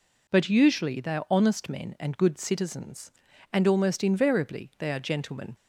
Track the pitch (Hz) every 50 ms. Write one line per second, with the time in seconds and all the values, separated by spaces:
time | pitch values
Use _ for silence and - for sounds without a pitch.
0 | _ _ _ _ _ _ - 190 170 - 202 226 277 302 - - 165 147 127 127
1 | 123 165 156 151 - _ 190 190 214 214 214 - - - 143 - - - - _
2 | - 147 143 - 185 180 147 - - - 196 185 196 170 - 139 - 143 156 -
3 | - - _ _ _ _ _ - - _ - 196 185 196 196 190 190 190 170 -
4 | - 190 196 190 262 285 262 196 143 - - - - - _ _ 156 151 139 135
5 | 131 - 156 147 143 - 139 - 101 - 123 _ _